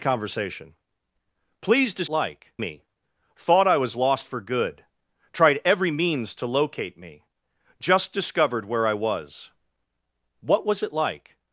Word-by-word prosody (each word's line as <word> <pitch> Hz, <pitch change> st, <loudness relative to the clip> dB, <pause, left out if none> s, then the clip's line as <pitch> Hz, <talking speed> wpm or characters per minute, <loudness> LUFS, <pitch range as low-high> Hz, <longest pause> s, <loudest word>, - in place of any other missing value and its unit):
Conversation. 120 Hz, -7 st, -4 dB, 0.9 s
Pleased 230 Hz, -1 st, +3 dB
to 180 Hz, -, -2 dB
like 155 Hz, -, -4 dB
me. 75 Hz, -, -8 dB, 0.5 s
Thought 190 Hz, +3 st, +5 dB
I -, -, +5 dB
was 125 Hz, -4 st, -2 dB
lost 135 Hz, +1 st, +1 dB
for 125 Hz, -2 st, -7 dB
good. 120 Hz, +4 st, -3 dB, 0.5 s
Tried 155 Hz, -4 st, +5 dB
every 190 Hz, -2 st, +4 dB
means 145 Hz, -, -1 dB
to -, -, -5 dB
locate 135 Hz, -, -2 dB
me. 85 Hz, -4 st, -19 dB, 0.5 s
Just 185 Hz, +2 st, +3 dB
discovered 160 Hz, -, 0 dB
where 115 Hz, 0 st, 0 dB
I 110 Hz, -, +2 dB
was. 105 Hz, -9 st, -5 dB, 0.9 s
What -, -, +1 dB
was 210 Hz, -1 st, 0 dB
it -, -, -3 dB
like? 155 Hz, -, -4 dB
135 Hz, 135 wpm, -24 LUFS, 110-175 Hz, 0.9 s, Thought